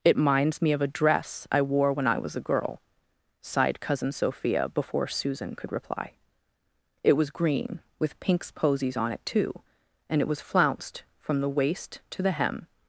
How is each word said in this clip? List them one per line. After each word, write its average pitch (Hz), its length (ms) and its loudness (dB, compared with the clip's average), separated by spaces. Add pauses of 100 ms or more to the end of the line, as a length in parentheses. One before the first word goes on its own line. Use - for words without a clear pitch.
"It 170 140 6
minds 143 440 4
me 156 100 4
of 143 100 0
a 143 60 2
dress - 640 0
I 143 100 4
wore 139 320 2
when 135 140 0
I 117 100 2
was - 180 -6
a - 60 -4
girl," - 400 -2 (580)
sighed - 400 -2
Cousin 139 320 -2
Sophia 104 560 0
before 139 400 -2
Susan - 480 -6
could - 160 -10
reply. - 440 -6 (880)
"It 147 100 6
was 143 160 2
green 156 520 -2 (180)
with - 200 -2
pinks - 320 -2
posies 139 460 0
on 113 140 -2
it, - 160 -8
too, - 360 -2 (460)
and 151 140 0
it - 60 0
was 147 120 -2
flounced - 640 0 (140)
from 139 240 -2
the 143 80 0
waist 139 500 -2 (120)
to - 100 -6
the 185 100 2
hem. - 360 -2 (200)